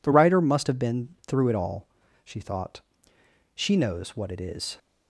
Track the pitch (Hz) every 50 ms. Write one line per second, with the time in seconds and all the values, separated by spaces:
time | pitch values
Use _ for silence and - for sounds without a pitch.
0 | - 147 139 151 156 175 185 185 170 139 143 147 - - 135 127 127 117 120 123
1 | 120 131 - _ - - - 135 131 123 110 101 90 - - - - _ _ _
2 | _ _ _ _ _ - - 113 - - 101 92 92 - - - _ _ _ _
3 | _ _ _ _ _ _ _ _ _ _ _ - - - 208 185 135 107 85 87
4 | 85 - - 113 101 92 92 90 92 90 82 - - - - - _ _ _ _
5 | _